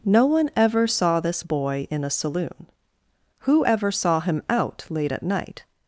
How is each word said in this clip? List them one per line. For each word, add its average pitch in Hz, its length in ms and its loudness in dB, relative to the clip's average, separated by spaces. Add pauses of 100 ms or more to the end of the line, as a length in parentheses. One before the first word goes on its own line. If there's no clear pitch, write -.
No 220 220 6
one 302 300 2
ever 226 320 2
saw 170 320 0
this 170 240 -4
boy 139 500 -2
in 147 140 -2
a 143 60 -4
saloon. 160 580 -6 (720)
Who 302 240 4
ever 208 260 2
saw 175 300 0
him 165 280 -2
out 190 400 -2
late 151 220 -4
at - 120 -6
night? - 420 -6 (220)